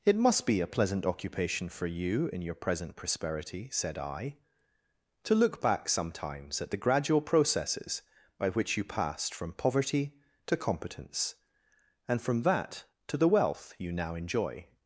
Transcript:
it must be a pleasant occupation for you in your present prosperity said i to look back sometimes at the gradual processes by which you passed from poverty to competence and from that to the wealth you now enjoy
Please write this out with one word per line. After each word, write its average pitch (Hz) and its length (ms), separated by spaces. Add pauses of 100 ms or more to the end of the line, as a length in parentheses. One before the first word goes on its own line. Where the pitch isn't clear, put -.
it 202 120
must 233 320
be 104 140
a 85 60
pleasant 98 380
occupation 90 640
for - 160
you 90 420
in 92 120
your 82 140
present 85 420
prosperity 80 760
said 78 280
i 78 380 (880)
to 220 100
look 220 260
back - 300
sometimes 73 720
at - 80
the 101 80
gradual 143 420
processes - 800 (380)
by 98 100
which 110 300
you 101 60
passed - 500
from 85 180
poverty 139 680 (280)
to 165 100
competence - 760 (760)
and 120 140
from 120 200
that 147 420 (240)
to 143 100
the 160 100
wealth 170 520
you 87 120
now 85 240
enjoy 85 520 (180)